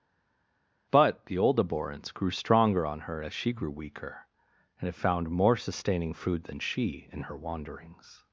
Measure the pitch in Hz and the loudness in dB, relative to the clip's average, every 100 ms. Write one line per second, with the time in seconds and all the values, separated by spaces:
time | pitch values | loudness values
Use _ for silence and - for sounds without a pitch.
0 | _ _ _ _ _ _ _ _ _ 139 | _ _ _ _ _ _ _ _ _ 6
1 | 139 - - 90 113 123 90 78 76 71 | 6 2 -6 2 4 4 0 -2 -4 -8
2 | - - 92 - - 113 110 92 76 76 | -12 -2 -2 -2 4 6 6 2 0 -4
3 | 82 80 78 - 120 117 78 73 76 - | -6 -6 -6 -4 -4 -4 -6 -6 -12 -10
4 | - - - _ _ _ _ _ 90 - | -12 -14 -20 _ _ _ _ _ -6 0
5 | 98 87 82 87 101 120 - - - 90 | 2 2 0 4 4 4 -2 -4 -2 0
6 | 82 82 - 85 - 71 - - 120 73 | -2 -4 -2 -2 -4 -10 -6 -2 -4 -4
7 | - 78 - 71 82 82 76 76 82 85 | -12 -12 -10 -10 -8 -8 -8 -12 -16 -20
8 | - - _ | -20 -20 _